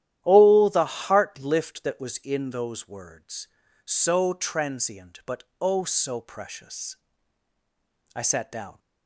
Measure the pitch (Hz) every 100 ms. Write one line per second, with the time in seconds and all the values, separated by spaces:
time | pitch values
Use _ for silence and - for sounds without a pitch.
0 | _ _ 175 202 208 208 208 185 147 -
1 | - 196 202 - 135 160 - - 143 -
2 | 127 - 135 139 135 123 120 110 - 98
3 | 87 82 _ - - _ _ _ - -
4 | 170 180 185 180 - 160 147 127 - 98
5 | 90 - - 127 - _ 185 190 180 -
6 | - 120 - - 98 - - - - -
7 | _ _ _ _ _ _ _ _ _ _
8 | _ 117 117 131 110 113 104 - _ _